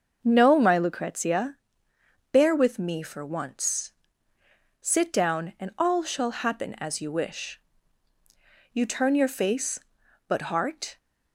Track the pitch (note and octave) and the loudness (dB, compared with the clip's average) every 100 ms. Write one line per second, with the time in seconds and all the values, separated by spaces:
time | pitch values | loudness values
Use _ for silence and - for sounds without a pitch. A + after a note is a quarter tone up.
0 | _ _ A#3 A#3 B3+ D#4 G#3 F3 F3 - | _ _ 2 6 8 6 6 4 0 -4
1 | E3 - E3+ E3+ B3+ C#4+ _ _ _ _ | -10 -6 -2 -2 -2 -10 _ _ _ _
2 | _ _ _ C4 D#4 D#4 B3+ - F3 D#3+ | _ _ _ 4 4 4 2 0 -6 -6
3 | D#3 D3 D3 D#3+ C3+ - - - - _ | -8 -12 -8 -8 -8 -6 -4 -4 -8 _
4 | _ _ _ _ _ _ _ _ - E4 | _ _ _ _ _ _ _ _ -2 -2
5 | E4+ A3+ F3 D#3+ E3 - F#3+ - F4 F4+ | 0 0 0 -2 -6 -10 -12 -2 0 0
6 | D#4+ - A#3+ - A#3 A3+ - - D#3 - | -2 -4 -4 -2 -4 -4 -10 -8 -8 -6
7 | D3+ D#3+ D3 - - - _ _ _ _ | -4 -4 -4 -8 -14 -14 _ _ _ _
8 | _ _ _ _ _ _ _ A#3+ A#3 - | _ _ _ _ _ _ _ -4 -4 0
9 | C4 C#4+ C4 - F#3+ B3+ - - _ _ | 2 2 0 0 -2 -2 -4 -8 _ _
10 | _ _ _ - D3+ E3 A#3 - - - | _ _ _ -4 -2 -2 -2 -6 -14 -14
11 | _ _ _ | _ _ _